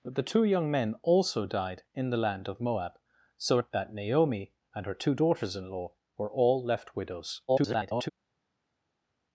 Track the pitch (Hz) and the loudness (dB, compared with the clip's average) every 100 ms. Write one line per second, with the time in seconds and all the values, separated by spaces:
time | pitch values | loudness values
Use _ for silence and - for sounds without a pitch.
0 | - 131 131 226 220 185 151 143 110 110 | -4 -4 2 4 4 4 2 2 0 0
1 | - 180 185 120 98 101 92 92 _ - | 4 4 4 -2 -2 -2 -4 -8 _ -6
2 | 127 120 110 98 98 95 120 110 87 _ | -2 0 0 -2 -8 -4 -2 -2 -4 _
3 | _ _ _ _ - 123 - 98 98 107 | _ _ _ _ 0 2 2 -4 -4 -6
4 | 101 139 160 107 98 _ _ 107 98 95 | 0 2 2 0 -6 _ _ -10 -8 -2
5 | 151 139 160 165 104 95 95 92 87 _ | -2 2 2 2 -2 -6 -8 -8 -10 _
6 | _ - 104 - 123 131 120 113 - - | _ -8 -6 2 2 2 0 -4 -4 -8
7 | 92 87 - - - 131 135 113 98 117 | -6 -8 -10 -12 0 2 2 0 -2 -4
8 | 147 _ _ _ _ _ _ _ _ _ | -4 _ _ _ _ _ _ _ _ _
9 | _ _ _ | _ _ _